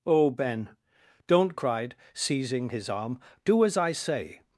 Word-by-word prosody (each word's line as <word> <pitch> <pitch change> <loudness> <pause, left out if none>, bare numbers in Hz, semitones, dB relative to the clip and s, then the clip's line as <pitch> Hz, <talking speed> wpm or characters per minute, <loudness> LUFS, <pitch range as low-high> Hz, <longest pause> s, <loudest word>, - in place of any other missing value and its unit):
"Oh, 155 -3 +5
Ben, 120 -5 -3 0.6
don't 180 +1 +5
cried, 120 -5 -3 0.2
seizing 130 -3 -1
his 115 -4 -6
arm. 110 +5 -5 0.2
"Do 220 +3 +5
as 205 -2 +3
I 170 -2 +2
say." - - -5
130 Hz, 145 wpm, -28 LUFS, 120-170 Hz, 0.6 s, Oh